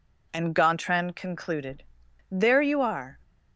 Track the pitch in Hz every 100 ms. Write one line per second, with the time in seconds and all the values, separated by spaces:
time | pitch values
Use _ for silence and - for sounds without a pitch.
0 | _ _ _ 165 165 160 160 165 - 175
1 | 175 - 185 170 - 156 135 131 - _
2 | _ _ _ 190 220 269 285 294 247 160
3 | 127 139 _ _ _